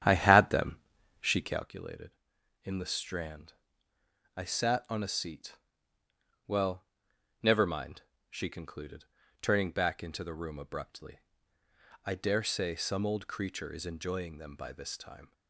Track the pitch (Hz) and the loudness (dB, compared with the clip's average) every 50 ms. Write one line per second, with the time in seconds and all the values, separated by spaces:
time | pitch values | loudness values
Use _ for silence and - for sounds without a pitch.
0 | - 101 98 87 - 95 95 104 101 - - 78 76 78 80 - _ _ _ _ | 6 6 4 6 10 12 12 12 12 8 2 0 0 -2 -6 -10 _ _ _ _
1 | _ _ _ _ - - - 90 80 - - 80 - _ - - - - - - | _ _ _ _ -2 0 0 0 0 -2 -4 -4 -4 _ -12 -10 -10 -10 -10 -12
2 | 82 - _ _ _ _ _ _ _ _ _ _ _ 98 95 95 90 - - - | -14 -18 _ _ _ _ _ _ _ _ _ _ _ -6 -4 -4 -4 -4 -4 -6
3 | - - 92 87 82 78 78 76 73 - _ _ _ _ _ _ _ _ _ _ | -6 -4 -4 -4 -4 -6 -8 -12 -16 -20 _ _ _ _ _ _ _ _ _ _
4 | _ _ _ _ _ _ _ 92 95 - - - 120 117 120 - - - 113 107 | _ _ _ _ _ _ _ -10 -8 -6 -4 0 2 2 2 0 -2 -4 -4 -4
5 | 104 95 - - - 87 78 73 - - - _ _ _ _ _ _ _ _ _ | -2 -2 -4 -4 -6 -6 -10 -10 -16 -20 -20 _ _ _ _ _ _ _ _ _
6 | _ _ _ _ _ _ _ _ _ - 101 101 98 95 90 - _ _ _ _ | _ _ _ _ _ _ _ _ _ -2 0 2 2 0 -2 -6 _ _ _ _
7 | _ _ _ _ _ _ _ _ - 110 110 107 101 87 80 73 67 71 - - | _ _ _ _ _ _ _ _ 4 6 6 6 4 2 0 -6 -6 -10 -14 -18
8 | - _ _ _ _ _ - - - 85 - 87 82 - - 76 76 76 78 80 | -20 _ _ _ _ _ -8 -6 -6 -6 -6 -8 -12 -12 -10 -12 -12 -10 -12 -16
9 | - _ _ _ _ _ _ _ - - 104 101 98 87 - 98 90 85 80 - | -18 _ _ _ _ _ _ _ 0 2 2 2 2 0 0 0 0 0 0 -4
10 | - 82 78 - 90 85 80 78 85 80 76 71 71 - - 73 73 _ - - | -10 -10 -8 -8 -8 -8 -8 -6 -8 -8 -8 -10 -10 -8 -8 -8 -8 _ -14 -16
11 | 76 73 73 - _ _ _ _ _ _ _ _ _ _ _ _ - - - - | -16 -16 -18 -20 _ _ _ _ _ _ _ _ _ _ _ _ -20 -20 -20 -10
12 | _ 98 95 90 - 101 101 107 107 - - - 95 87 82 - - - 101 95 | _ -6 -6 0 2 2 2 4 2 0 -2 0 -2 -2 -2 -4 -4 -2 0 0
13 | 104 104 107 104 - - - - 98 92 - - - 71 78 87 - 87 82 80 | 0 0 0 -2 -4 -8 -4 -4 -4 -4 -4 -6 -8 -8 -8 -8 -6 -8 -8 -6
14 | - 90 90 92 90 85 80 76 78 73 71 69 71 65 65 67 71 - - - | -4 -4 -2 -2 -4 -6 -10 -12 -12 -14 -10 -10 -10 -10 -10 -10 -10 -10 -10 -12
15 | - - - - 76 _ _ _ _ | -12 -16 -16 -18 -18 _ _ _ _